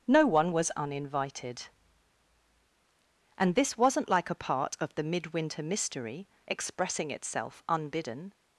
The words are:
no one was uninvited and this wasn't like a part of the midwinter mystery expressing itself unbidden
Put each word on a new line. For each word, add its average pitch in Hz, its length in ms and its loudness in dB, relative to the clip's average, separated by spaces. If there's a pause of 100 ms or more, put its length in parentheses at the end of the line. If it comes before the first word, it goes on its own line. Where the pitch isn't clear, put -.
no 302 180 8
one 165 260 6
was 165 200 2
uninvited 139 960 -4 (1700)
and 185 180 4
this 269 240 2
wasn't 262 300 4
like 180 220 2
a 160 40 -2
part - 460 -2
of - 140 -4
the 156 100 -4
midwinter 160 580 -4
mystery 151 640 -6 (180)
expressing - 640 -4
itself - 580 -8
unbidden 156 640 -4 (240)